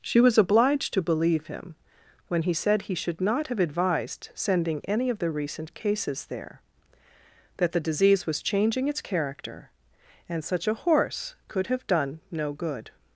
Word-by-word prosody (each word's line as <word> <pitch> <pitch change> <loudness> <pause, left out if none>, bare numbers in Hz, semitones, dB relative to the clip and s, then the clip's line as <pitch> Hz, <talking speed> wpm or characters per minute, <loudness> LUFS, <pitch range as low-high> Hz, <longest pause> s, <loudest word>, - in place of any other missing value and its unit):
She 235 - +3
was 245 -1 +7
obliged 230 +8 +5
to 190 - +2
believe 165 -2 +1
him 160 +2 -10 0.5
when 170 -2 0
he 175 +1 +1
said 210 +5 +1
he 190 - -4
should 175 0 -4
not 230 +11 +1
have 245 -4 -4
advised 175 +1 -1
sending 170 -6 0
any 230 +6 0
of 240 - -2
the 170 - 0
recent 155 +1 -5
cases 205 -10 -2
there; - - -10 1.0
that 175 -2 +1
the 175 - +1
disease 180 +5 +3
was 155 -1 -2
changing 225 +6 +1
its 295 0 -2
character, 150 -8 -5 0.6
and 165 -2 -4
such 180 +3 -2
a 215 - +3
horse 335 - +1
could 190 -2 -2
have 255 0 -2
done 160 -5 0
no 150 -3 -3
good. 145 -6 -6
180 Hz, 170 wpm, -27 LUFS, 160-215 Hz, 1.0 s, was